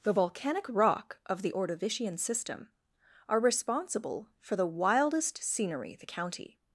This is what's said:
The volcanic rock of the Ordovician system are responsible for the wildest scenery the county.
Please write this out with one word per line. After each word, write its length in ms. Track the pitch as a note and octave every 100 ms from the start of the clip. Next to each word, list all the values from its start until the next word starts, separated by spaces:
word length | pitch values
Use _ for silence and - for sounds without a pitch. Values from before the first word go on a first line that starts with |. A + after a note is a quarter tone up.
The 100 | G#3
volcanic 540 | G3 F3 - C#4 F4 -
rock 500 | G#3+ G#3+ - - - -
of 160 | F#3+
the 100 | F#3+
Ordovician 680 | F#3+ F3+ E3+ G#3 - A3 E3
system 500 | - - - - - _ _ _ _ - -
are 120 | A3
responsible 880 | A#3+ A#3+ - A#3 F#4 - A#3+ F#2 G#3+ _
for 160 | - F#3+
the 100 | F3
wildest 760 | E3 F#3 A#3+ D4 D#4+ D#4 -
scenery 540 | - - G3 D3 E2 -
the 100 |
county. 560 | - - F3 - - _ _